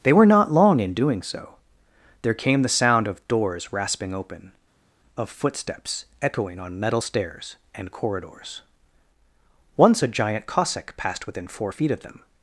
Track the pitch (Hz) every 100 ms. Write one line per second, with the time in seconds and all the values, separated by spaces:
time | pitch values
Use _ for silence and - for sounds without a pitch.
0 | 131 170 214 208 202 156 202 147 95 92
1 | 143 104 - - - _ _ _ _ _
2 | _ _ 117 110 135 135 127 - 123 117
3 | 104 92 - 117 101 87 - 98 98 -
4 | 98 95 95 85 92 _ _ _ _ _
5 | _ - 113 - 143 - - - - -
6 | - _ 143 - 98 90 90 92 107 117
7 | - 113 87 - - - _ - 95 -
8 | 113 95 80 - - - _ _ _ _
9 | _ _ _ _ _ _ _ - 196 226
10 | 131 110 107 107 - - 180 - - -
11 | 95 90 - 98 90 - 104 - 151 120
12 | - - _ _